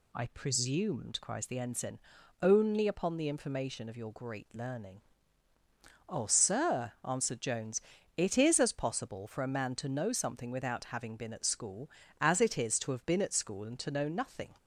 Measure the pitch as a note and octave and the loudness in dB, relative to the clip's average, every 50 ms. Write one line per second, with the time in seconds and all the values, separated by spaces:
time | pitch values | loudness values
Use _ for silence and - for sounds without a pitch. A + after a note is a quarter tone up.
0 | _ _ - - A#2 - _ - - C#3+ B2 A#2 B2 B2+ C3+ E3 G#3+ G#3+ D3+ A2+ | _ _ -6 -6 -6 -6 _ -6 -2 0 0 0 0 2 0 2 2 0 -2 -2
1 | - A2+ - - - - A2 A2 A2 - B2 B2+ B2 B2 A#2+ - - G#2+ G#2+ - | -6 -8 -8 -8 -8 -6 -6 -6 -6 -4 -4 -4 -4 -4 -4 -4 -6 -6 -8 -12
2 | - - - - - - _ _ - F3+ G3 G#3+ A3 A3 G#3+ G#3+ G#3+ G#3 G3+ - | -18 -20 -20 -20 -20 -20 _ _ 6 8 8 8 8 4 2 2 2 2 0 0
3 | - E3+ E3 E3 D#3 D3 C#3+ D3 - D3+ C3+ C3+ C3+ C3 - - A2+ A2+ A2+ A#2+ | -2 -2 0 0 -2 -2 -2 -2 -4 -4 -4 -2 -4 -4 -6 -8 -10 -10 -8 -8
4 | A2+ A2 G#2+ - B2 A#2+ A2 G2+ F#2+ _ - A2 A#2 B2+ B2+ A#2+ G#2 F#2+ F#2 G#2 | -10 -10 -10 -10 -10 -8 -8 -10 -12 _ -10 -8 -6 -6 -6 -8 -10 -12 -16 -18
5 | _ _ _ _ _ _ _ _ _ _ _ _ _ _ _ _ - - - _ | _ _ _ _ _ _ _ _ _ _ _ _ _ _ _ _ -20 -20 -20 _
6 | _ - - C#3+ A2 G#2 - - - - F#3+ B3 D#4+ F4 A3 C3 A#2 A2 - _ | _ -6 -4 -4 0 2 4 4 6 4 4 4 4 2 2 2 0 -4 -10 _
7 | - B2+ C3 C3 - - C3 A2+ - C#3 A#2+ A2+ A2 A2 A2 - - - - - | -6 -4 -2 -2 -2 -2 -4 -4 -2 -2 -2 -2 -4 -6 -6 -8 -8 -10 -20 -20
8 | _ _ _ - E3+ G3 - B3+ C4+ D#4+ E4 C4 C4 - - - - A#2 - - | _ _ _ 0 0 4 6 6 6 8 8 6 4 4 2 0 -2 -2 -2 -2
9 | B2 - G#2 F#2+ G2 - - - C3 C3 C3+ C#3 C3 B2+ B2+ - - C#3 C3+ C#3+ | -6 -6 -8 -10 -10 -8 -6 -4 -4 -2 -2 -2 -2 -2 -4 -4 -4 -2 -2 0
10 | E3 A3+ B3+ - - B2 A#2+ A#2+ B2+ A#2+ B2 C3 C3+ B2+ A#2+ A2 - - - A#2+ | 0 0 -2 -2 -2 -4 -4 -6 -8 -6 -6 -4 -2 -4 -4 -4 -6 -8 -8 -8
11 | A#2+ A2 A2 G#2+ A#2+ A2 A2+ - - - - - B2+ G2+ F#2+ G#2 C#3 - - - | -8 -8 -10 -8 -8 -10 -8 -4 -2 -2 -2 -2 -6 -10 -10 -12 -14 -14 -16 -20
12 | - - - _ C#3+ D#3 F#3 - A#3 A3 - D3+ A#2+ A2 - - - - C3 B2 | -20 -20 -6 _ 4 4 6 6 4 4 4 0 0 0 0 -2 0 -2 -2 -2
13 | _ - E3+ G3 G3 - - - - - G#2 F#2+ G#2 A2 A#2+ A#2+ - - - C#3+ | _ 2 2 2 2 0 0 -2 -2 -2 -8 -8 -8 -8 -8 -6 -6 -4 -2 0
14 | D3 D3+ D#3+ G3+ C4+ - - - G#2 - - - _ | 0 0 0 -2 -4 -4 -6 -10 -10 -10 -12 -20 _